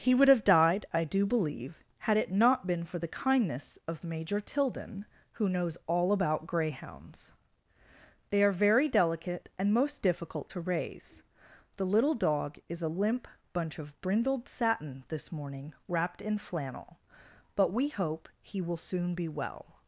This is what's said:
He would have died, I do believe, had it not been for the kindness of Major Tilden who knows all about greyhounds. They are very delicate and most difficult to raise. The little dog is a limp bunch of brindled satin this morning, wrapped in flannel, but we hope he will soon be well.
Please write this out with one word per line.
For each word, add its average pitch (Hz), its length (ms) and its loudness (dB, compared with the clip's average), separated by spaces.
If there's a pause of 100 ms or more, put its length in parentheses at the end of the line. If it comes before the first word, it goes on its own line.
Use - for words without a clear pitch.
He 254 140 4
would 269 140 8
have 254 140 8
died, 170 480 6
I 165 120 0
do 196 240 2
believe, 170 560 -2 (160)
had 214 180 2
it 214 140 0
not 226 340 4
been 170 200 -2
for 175 120 -8
the 160 180 -6
kindness 214 640 0 (100)
of 160 160 -8
Major 165 380 -4
Tilden 202 640 -4 (280)
who 208 140 -2
knows 180 380 -2
all 175 260 2
about 165 360 0
greyhounds. 156 880 -6 (960)
They 202 100 2
are 202 100 6
very 208 360 4
delicate 175 720 0
and 202 120 2
most 247 300 0
difficult - 480 -2
to 175 120 -6
raise. 160 640 -6 (500)
The 190 120 -2
little 240 280 4
dog 151 440 0 (100)
is 165 120 -4
a 165 60 0
limp 208 400 0 (260)
bunch 165 240 -2
of 147 240 -10
brindled 233 460 0
satin 156 600 -2
this - 240 -6
morning, 143 420 -6 (140)
wrapped 175 320 -2
in 214 180 -2
flannel, - 600 -6 (580)
but 185 160 4
we 269 160 0
hope 165 400 -2 (120)
he - 200 -6
will 170 160 -2
soon 175 380 -2
be 170 120 -2
well. 143 480 -6 (120)